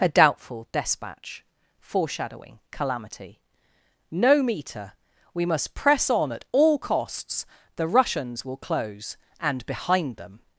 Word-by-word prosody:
A 180 Hz, -, +5 dB
doubtful 130 Hz, -7 st, +4 dB
despatch, -, -, -4 dB, 0.3 s
foreshadowing -, -, -4 dB
calamity: -, -, -6 dB, 0.7 s
"No 255 Hz, -, +5 dB
meter! 140 Hz, -, -5 dB, 0.4 s
We 175 Hz, 0 st, -1 dB
must 165 Hz, -4 st, 0 dB
press 290 Hz, 0 st, +4 dB
on 210 Hz, -, +1 dB
at 115 Hz, -, -10 dB
all 300 Hz, +3 st, +6 dB
costs! -, -, -2 dB, 0.3 s
The 165 Hz, -, -1 dB
Russians 150 Hz, -, +2 dB
will 130 Hz, 0 st, -8 dB
close 105 Hz, -5 st, -5 dB, 0.2 s
and 140 Hz, -7 st, -2 dB
behind 175 Hz, -, -1 dB
them!" 105 Hz, +1 st, -16 dB
155 Hz, 120 wpm, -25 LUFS, -, 0.7 s, all